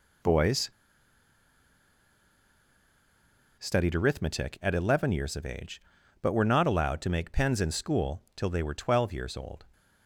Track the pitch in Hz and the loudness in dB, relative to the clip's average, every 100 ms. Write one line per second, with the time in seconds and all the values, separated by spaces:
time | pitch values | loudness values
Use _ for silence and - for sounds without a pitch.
0 | _ _ 87 80 82 135 - _ _ _ | _ _ 4 4 4 0 -4 _ _ _
1 | _ _ _ _ _ _ _ _ _ _ | _ _ _ _ _ _ _ _ _ _
2 | _ _ _ _ _ _ _ _ _ _ | _ _ _ _ _ _ _ _ _ _
3 | _ _ _ _ _ _ - 92 87 82 | _ _ _ _ _ _ 0 2 4 2
4 | 117 - 78 - 65 - 95 87 92 147 | 0 0 -4 -2 -6 -4 -2 0 2 0
5 | 147 80 71 - 65 62 92 - _ _ | 2 -2 -2 -6 -8 -10 -12 -16 _ _
6 | _ _ 104 110 107 131 170 90 71 76 | _ _ -2 2 4 4 2 2 0 -2
7 | 92 85 85 - 139 117 85 - - 139 | -2 -2 0 0 2 2 0 -2 -2 0
8 | 69 80 _ - 98 87 76 73 - 120 | 0 -6 _ -6 -2 -2 -2 -4 0 0
9 | 117 - 64 - 65 - - _ _ _ | 0 -6 -8 -10 -12 -16 -20 _ _ _